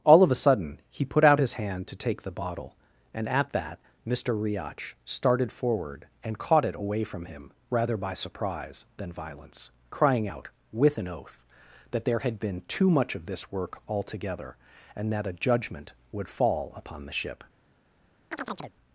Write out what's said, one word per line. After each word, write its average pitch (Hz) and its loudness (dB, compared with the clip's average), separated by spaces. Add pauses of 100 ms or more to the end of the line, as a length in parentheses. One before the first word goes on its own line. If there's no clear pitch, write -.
All 165 10
of 156 6
a 127 4
sudden 95 4 (100)
he - -2
put 151 2
out 147 8
his 139 2
hand 95 -4
to - -10
take - -4
the 95 -8
bottle; 90 -8 (380)
and 113 -4
at 135 0
that 82 -4 (260)
Mister 120 0
Riach 104 -6 (100)
started 123 2
forward 82 -4 (160)
and 110 -6
caught 156 4
it 98 -2
away 104 -2
from 90 -8
him, 76 -14 (180)
rather 117 0
by 95 -4
surprise 78 -6 (120)
than 90 -8
violence, 73 -12 (220)
crying 127 2
out, 71 -8 (200)
with 131 4
an 92 -4
oath, - -12 (480)
that 113 -4
there 117 2
had 117 -2
been 95 -4
too 190 2
much 143 4
of 85 -10
this 95 -6
work 95 -6
altogether, 98 -6 (400)
and 107 -2
that 104 -2
a 92 -4
judgment 87 -2 (180)
would 101 -6
fall 87 0
upon 73 -12
the 69 -10
ship. - -6 (1500)